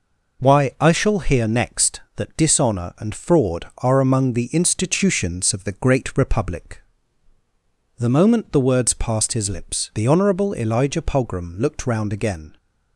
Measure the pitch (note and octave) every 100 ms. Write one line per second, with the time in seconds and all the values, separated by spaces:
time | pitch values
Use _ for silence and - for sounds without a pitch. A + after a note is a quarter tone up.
0 | _ _ _ _ C3 C#3+ C#3 - D3+ E3+
1 | G#3+ G#3 - C3 A2 A#2 G#2+ - - -
2 | - - G#2 - D#3 - C3 F#2+ F2 -
3 | G#2+ - - F3 G2+ E2 - - B2 C3+
4 | C3 C3 C3 A#2+ A#2+ D#3+ F3 - F#3 -
5 | G3 - F2 F2+ - G2 - F#2 C3 C3
6 | - - B2+ - F#2+ E2+ - - _ _
7 | _ _ _ _ _ _ _ _ _ _
8 | A#2 C3+ G3+ A#3 - D3+ B2+ B2+ A2+ -
9 | - A2 - A#2 G2+ E2+ - - - -
10 | A2+ E3 G3+ F#3 G3+ - A2 A2+ C#3 E3
11 | - C#3 A#2 F#2 F2 F2 C#3+ - C3 A2
12 | G#2 G2+ A2 E2+ D2+ - _ _ _